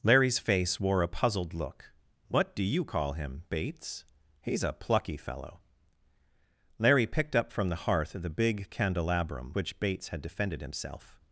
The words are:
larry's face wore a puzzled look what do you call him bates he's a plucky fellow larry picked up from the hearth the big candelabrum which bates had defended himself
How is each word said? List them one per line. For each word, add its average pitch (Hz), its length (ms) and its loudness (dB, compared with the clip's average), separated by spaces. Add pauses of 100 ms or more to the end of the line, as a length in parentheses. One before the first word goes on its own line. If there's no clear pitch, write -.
larry's 127 360 6
face 92 400 0
wore 95 240 4
a 85 40 2
puzzled 95 460 0
look 78 380 -6 (360)
what 175 280 0
do 101 80 0
you 135 200 2
call 73 300 0
him 71 360 -6
bates 90 540 -6 (380)
he's 170 220 -2
a 76 100 -2
plucky - 440 0
fellow 67 420 -10 (1200)
larry 120 260 6
picked 151 300 -2
up 117 160 2
from 95 180 0
the 85 140 -4
hearth 82 320 2
the 85 200 -6
big 107 360 0
candelabrum 85 840 -2
which - 260 -4
bates 98 280 -2
had 78 140 -6
defended 82 400 -4
himself - 580 -10 (120)